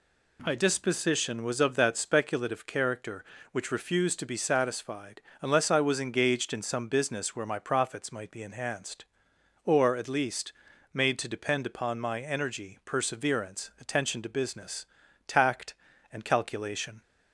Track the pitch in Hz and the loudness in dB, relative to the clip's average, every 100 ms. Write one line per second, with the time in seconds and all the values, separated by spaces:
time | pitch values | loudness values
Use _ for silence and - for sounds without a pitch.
0 | _ _ _ _ - 127 190 - 190 165 | _ _ _ _ -4 2 2 2 0 0
1 | 170 147 - 117 117 123 143 127 117 113 | 0 0 0 -4 -4 2 2 6 4 4
2 | - 156 - 139 120 110 - 139 131 123 | 2 2 4 -2 -2 -6 -4 0 0 -2
3 | - 98 - - - 131 - 123 - 175 | -8 -12 -14 -20 -6 -6 -2 -4 0 0
4 | 180 - 131 120 - 135 127 - - 104 | 0 -2 -6 -6 0 2 2 -4 -10 -12
5 | 101 104 - - 135 151 151 160 143 135 | -14 -20 -20 -8 2 4 6 4 4 0
6 | 135 120 127 123 - 113 - 127 117 135 | 0 4 4 4 0 -6 -4 -4 0 0
7 | 139 107 98 - 110 104 - 131 127 104 | 0 -4 -6 -6 -6 -6 0 2 2 -4
8 | - 113 107 113 104 120 123 104 95 - | -12 -12 -12 -12 -12 -6 -6 -6 -10 -16
9 | - _ _ _ _ _ - 151 123 123 | -18 _ _ _ _ _ 4 6 6 2
10 | 117 139 131 - - _ - - _ 135 | -2 -2 -2 -4 -8 _ -20 -20 _ 2
11 | 131 127 123 113 - 143 123 - 120 117 | 2 2 -6 -4 -2 -2 -2 -4 -4 -2
12 | 117 113 143 143 139 110 98 - - 135 | -4 -4 -4 -4 -4 -6 -12 -16 -4 -4
13 | - 117 147 131 95 98 - _ - 147 | -2 -2 0 0 -2 -10 -14 _ -2 -2
14 | 135 120 110 135 123 - 95 - - _ | -2 -6 -6 -4 -4 -6 -12 -12 -12 _
15 | _ _ - 147 131 123 - - _ _ | _ _ 2 6 6 2 -12 -18 _ _
16 | _ 113 - 120 110 107 104 104 - 110 | _ -14 2 2 2 -6 -6 -6 -8 -12
17 | _ _ _ | _ _ _